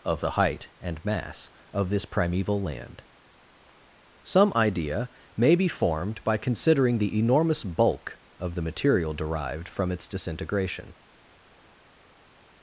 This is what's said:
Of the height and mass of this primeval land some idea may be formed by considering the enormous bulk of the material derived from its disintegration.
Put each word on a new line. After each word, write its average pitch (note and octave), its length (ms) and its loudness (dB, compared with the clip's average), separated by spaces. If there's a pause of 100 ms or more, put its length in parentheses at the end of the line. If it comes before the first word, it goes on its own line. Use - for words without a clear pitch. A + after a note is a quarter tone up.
Of E2 160 0
the D#2 120 -2
height - 380 0 (100)
and E2 260 -6
mass - 440 -4 (220)
of G2 180 -2
this G2 160 0
primeval F#2+ 560 0
land D2+ 420 -8 (1200)
some G3+ 320 4
idea F#2+ 540 0 (280)
may C3 180 6
be F3+ 120 2
formed F2+ 560 -2
by A2 140 0
considering B2 640 2
the G#2 180 0
enormous C#3 460 2
bulk E2 560 0 (200)
of F2 140 -4
the F2 80 -2
material E2 540 0
derived D#2 520 -4
from F2+ 240 -2
its F2+ 160 -4
disintegration. F#2 840 -4 (1700)